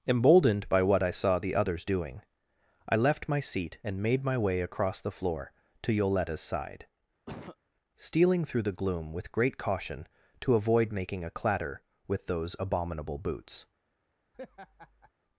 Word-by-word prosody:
Emboldened 125 Hz, -, +7 dB
by 95 Hz, -, +4 dB
what 95 Hz, 0 st, +4 dB
I 90 Hz, -, +1 dB
saw 95 Hz, +1 st, +2 dB
the 95 Hz, +1 st, -4 dB
others 90 Hz, -4 st, 0 dB
doing, 85 Hz, -9 st, -3 dB, 0.7 s
I -, -, +4 dB
left 145 Hz, +8 st, +2 dB
my 145 Hz, -1 st, +2 dB
seat 95 Hz, -, -4 dB
and 100 Hz, -3 st, -5 dB
made 130 Hz, +4 st, +2 dB
my 130 Hz, -2 st, 0 dB
way 95 Hz, -4 st, +1 dB
across 95 Hz, +2 st, -2 dB
the -, -, -4 dB
floor -, -, -5 dB, 0.3 s
to 115 Hz, -, 0 dB
Yoletta's 95 Hz, -6 st, 0 dB
side, -, -, -5 dB, 1.1 s
stealing 175 Hz, +1 st, +3 dB
through 125 Hz, -5 st, -1 dB
the 105 Hz, -1 st, -1 dB
gloom 90 Hz, -4 st, -4 dB
with 90 Hz, -, -9 dB
great 120 Hz, +3 st, +1 dB
caution -, -, -4 dB, 0.3 s
to 130 Hz, -, +3 dB
avoid 115 Hz, 0 st, +3 dB
making 95 Hz, -2 st, -5 dB
a 85 Hz, -, -8 dB
clatter -, -, -2 dB, 0.2 s
with 100 Hz, 0 st, -4 dB
those 85 Hz, 0 st, -3 dB
abominable 85 Hz, -6 st, -3 dB
boots. -, -, -7 dB
95 Hz, 150 wpm, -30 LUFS, 90-115 Hz, 1.1 s, Emboldened